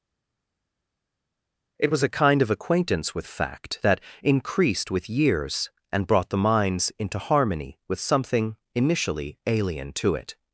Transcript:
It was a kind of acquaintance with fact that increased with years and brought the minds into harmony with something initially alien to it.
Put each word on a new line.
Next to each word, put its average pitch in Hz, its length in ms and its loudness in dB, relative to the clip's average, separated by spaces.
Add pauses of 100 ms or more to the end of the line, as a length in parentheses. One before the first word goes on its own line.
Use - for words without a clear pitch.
(1800)
It 147 140 0
was 143 140 0
a 131 40 0
kind 143 320 4
of 113 100 2
acquaintance 113 640 -2
with 80 120 -6
fact - 560 -8
that 101 200 4 (200)
increased 139 720 0
with 92 180 -4
years 107 600 0 (220)
and 95 160 0
brought 95 220 4
the 101 80 0
minds 98 640 2
into 104 180 -6
harmony 98 640 -2 (100)
with 92 120 -4
something 117 560 0 (180)
initially 85 720 -2
alien 87 480 -2
to 90 220 0
it. - 200 -12 (180)